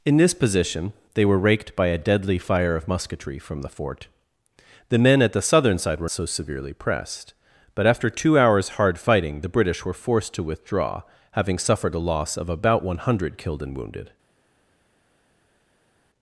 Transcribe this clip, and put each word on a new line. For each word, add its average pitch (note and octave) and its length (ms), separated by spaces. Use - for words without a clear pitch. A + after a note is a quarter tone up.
In D3 140
this F3 160
position F#2+ 600
they G#2+ 120
were G2+ 120
raked G#2 380
by F#2 120
a E2+ 100
deadly F#2+ 420
fire F2 360
of D#2+ 120
musketry D#2+ 500
from C#2+ 240
the C2+ 80
fort. C#2 380
The B2 80
men C3 240
at A2+ 120
the G2 100
southern B2+ 340
side D#2+ 220
were E2 100
so - 160
severely C#2+ 480
pressed; - 640
but G2+ 120
after A#2+ 220
two D#3 300
hours' G#2+ 420
hard F#2 180
fighting E2 440
the F2 100
British F#2+ 320
were F2+ 180
forced A2+ 300
to G2+ 100
withdraw, D#2 600
having F#2+ 260
suffered G2 360
a E2+ 120
loss D#2+ 320
of E2+ 100
about G2+ 360
one F2+ 120
hundred F#2 400
killed D2+ 260
and C2+ 140
wounded. G#1 360